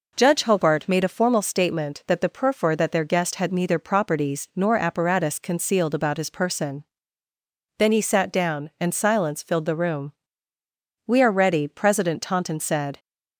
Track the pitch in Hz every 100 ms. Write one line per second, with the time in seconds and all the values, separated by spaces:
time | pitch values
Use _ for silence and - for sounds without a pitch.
0 | _ - 254 302 226 202 160 156 - 185
1 | 180 - 233 233 - - 180 160 147 147
2 | - 175 180 - 262 269 170 160 165 170
3 | 156 175 175 - 180 185 180 165 - 196
4 | 214 156 143 139 - - 196 226 170 -
5 | 170 185 151 - - 170 - 190 160 151
6 | 151 151 151 - 180 - 147 139 - _
7 | _ _ _ _ _ _ _ - 214 220
8 | - 202 185 185 175 147 151 _ 175 -
9 | 208 220 160 147 - 170 156 160 175 151
10 | 143 _ _ _ _ _ _ _ _ _
11 | - 254 247 190 190 165 175 - 202 208
12 | 175 156 - 185 175 156 - 156 143 139
13 | _ _ _